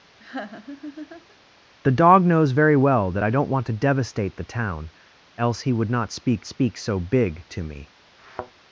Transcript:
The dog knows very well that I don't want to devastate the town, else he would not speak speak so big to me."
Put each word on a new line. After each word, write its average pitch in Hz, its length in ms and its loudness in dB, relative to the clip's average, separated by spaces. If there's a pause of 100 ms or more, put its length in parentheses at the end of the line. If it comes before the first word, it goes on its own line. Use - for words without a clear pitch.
(1800)
The 135 80 2
dog 175 320 6
knows 160 280 4
very 151 240 4
well 127 360 2
that 98 120 -2
I 104 80 0
don't 135 200 0
want 131 160 -2
to 123 80 -4
devastate 117 640 -2
the 90 60 -10
town, 85 480 -6 (460)
else 120 240 -2
he 131 120 0
would 110 160 0
not 120 220 -2
speak - 340 -2
speak - 320 -2
so 101 220 -2
big 90 500 0
to 92 140 -8
me." 73 300 -12 (800)